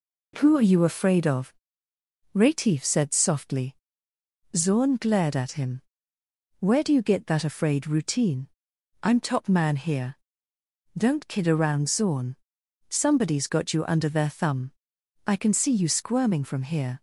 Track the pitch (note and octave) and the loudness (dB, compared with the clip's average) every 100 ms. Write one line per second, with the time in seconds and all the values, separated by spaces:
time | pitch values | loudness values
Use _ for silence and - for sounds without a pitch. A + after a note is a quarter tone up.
0 | _ _ _ - D4 D4+ G#3+ F3+ E3 - | _ _ _ 2 4 6 4 4 2 0
1 | F#3+ F#3 D#3+ C3 C3 _ _ _ _ _ | 0 2 2 -2 -6 _ _ _ _ _
2 | _ _ _ G3 A#3+ D#4+ A3+ C#3+ - E3 | _ _ _ 2 2 2 0 0 0 -2
3 | D3 - - C#3+ - C3+ C3 _ _ _ | 0 0 0 -2 -4 -4 -4 _ _ _
4 | _ _ _ _ _ E3+ F3 G#3+ C4+ B3+ | _ _ _ _ _ -2 0 2 2 0
5 | A3 G#3 D#3+ C#3 B2+ - B2+ B2+ _ _ | 0 2 2 -2 -4 -4 -6 -6 _ _
6 | _ _ _ _ _ _ F#3 C4 D#4 C#4+ | _ _ _ _ _ _ 0 0 2 2
7 | G#3+ G3 - D#3 D3+ - D#3 C#3+ D3+ D#3 | 2 -2 0 -2 -2 -2 0 0 0 -2
8 | - - A3 C3 C#3 _ _ _ _ _ | -2 -2 -2 -2 -8 _ _ _ _ _
9 | - A#3+ - B3 - F3+ D#3 C#3+ E3 C#3 | 0 0 0 -4 2 2 2 0 -2 -4
10 | B2+ - _ _ _ _ _ _ _ E3+ | -4 -10 _ _ _ _ _ _ _ -2
11 | A3+ D4+ - G#3+ E3+ D#3+ D#3 C#3+ C#3+ - | 0 0 -4 -2 0 2 2 0 -2 -2
12 | G#3 C3+ B2 C3 _ _ _ _ _ - | -2 -2 -6 -10 _ _ _ _ _ -2
13 | D4 D4 F#3 D3 - D#3+ - D#3+ - D#3+ | 0 2 2 -2 -2 -4 -2 -4 0 0
14 | D3+ D3+ D3+ - E3 C3+ C3 _ _ _ | 0 -2 -2 -2 -2 -2 -6 _ _ _
15 | _ _ - G3+ A3 G3+ C#4+ A3+ E3 - | _ _ -4 0 0 0 0 0 0 -2
16 | - B3 B3 D#3+ C#3 C#3 C3 D#3+ B2+ B2+ | -2 -2 0 -2 -2 -6 -4 -4 -4 -6